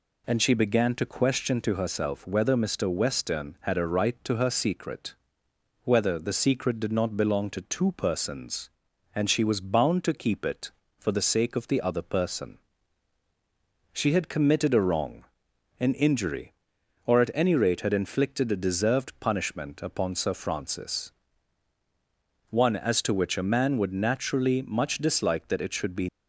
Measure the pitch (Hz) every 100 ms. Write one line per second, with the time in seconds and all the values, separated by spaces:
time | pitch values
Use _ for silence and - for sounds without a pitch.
0 | _ _ - 117 - 113 104 117 120 120
1 | 120 - 127 135 - 123 113 95 90 -
2 | 76 69 - 104 113 127 107 - 101 90
3 | 123 - - 80 71 80 98 87 85 87
4 | 107 - - 113 127 - 107 - - 58
5 | - - _ _ _ _ _ _ - 117
6 | 101 85 85 - 139 127 127 117 107 110
7 | 113 104 107 101 101 - 92 - 190 -
8 | 92 78 - 69 62 - - _ _ _
9 | _ 104 104 - 110 101 95 113 139 180
10 | 170 151 117 98 78 - - _ _ _
11 | - 101 - 113 120 123 - 135 92 85
12 | - 95 87 - 60 50 _ _ _ _
13 | _ _ _ _ _ _ _ _ _ -
14 | 147 170 160 151 143 156 147 120 95 80
15 | 67 58 - _ _ _ _ _ 127 -
16 | 147 127 90 69 65 _ _ _ _ _
17 | - 120 120 - 185 156 98 90 104 101
18 | 98 - 139 - 120 98 95 87 104 131
19 | 131 _ 117 101 - - 71 73 92 -
20 | 92 92 101 92 - 78 69 - - -
21 | - _ _ _ _ _ _ _ _ _
22 | _ _ _ _ _ 110 123 104 117 113
23 | - 98 87 - 92 117 135 131 95 95
24 | 107 135 - 135 131 127 131 110 143 -
25 | 151 - 95 82 _ 92 95 - 101 92
26 | 92 _